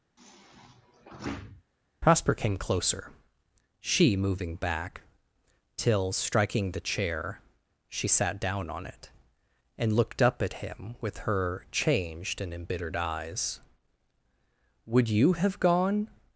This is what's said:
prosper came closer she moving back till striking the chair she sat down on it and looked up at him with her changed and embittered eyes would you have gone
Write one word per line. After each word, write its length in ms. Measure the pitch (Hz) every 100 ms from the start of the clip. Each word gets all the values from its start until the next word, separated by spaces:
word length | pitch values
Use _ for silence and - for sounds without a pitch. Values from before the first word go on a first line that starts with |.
| _ _ 120 - - - - - _ _ - - - - - - _ _ _ _
prosper 300 | - 165 -
came 240 | - 107 98
closer 540 | - 92 - - - - _ _ _ _ _ _
she 380 | - - 156 95
moving 400 | 98 92 85 85
back 460 | 90 82 87 - - _ _ _ _ _ _ -
till 340 | 123 104 95
striking 600 | - - 113 104 117 95
the 100 | 87
chair 580 | - - 92 80 85 - _ _ _ _ _
she 220 | - 104
sat 320 | - 92 101
down 280 | 92 98 82
on 160 | 80 -
it 240 | - - - _ _ _ _ _ -
and 180 | 117 107
looked 260 | 110 -
up 200 | 123 -
at 180 | 98 -
him 360 | 95 82 104 120
with 200 | 110 -
her 440 | - 98 90 90 -
changed 720 | - - 135 85 80 90 -
and 100 | 92
embittered 440 | 85 85 87 85 85
eyes 640 | 85 80 82 87 - - - _ _ _ _ _ _ _ _ _ _ _
would 260 | - 120 113
you 240 | 104 143
have 260 | 180 190 -
gone 480 | 180 175 190 208 214 - _